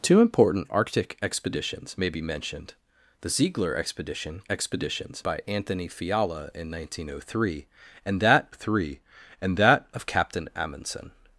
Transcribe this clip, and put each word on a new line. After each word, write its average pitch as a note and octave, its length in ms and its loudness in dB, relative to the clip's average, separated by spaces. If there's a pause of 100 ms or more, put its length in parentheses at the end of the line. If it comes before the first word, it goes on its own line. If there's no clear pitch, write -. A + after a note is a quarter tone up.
Two F#3 180 8
important G#2 520 6
Arctic - 500 0
expeditions - 720 -6
may F#2 140 0
be D#2+ 140 -6
mentioned, D2+ 500 -8 (480)
the - 80 -6
Ziegler B2 460 0
expedition - 720 -6
expeditions - 720 -4
by E2+ 280 -4
Anthony G2 400 -4
Fiala F2 640 -2
in E2 160 -10
nineteen D#2+ 400 -8
oh C#2+ 80 -8
three F2 480 -2 (400)
and G2 140 0
that A#2+ 300 6
three F2+ 500 -2 (420)
and F#2+ 140 0
that A2+ 360 6
of - 120 -10
Captain - 500 -2
Amundsen. D#2+ 560 -8 (280)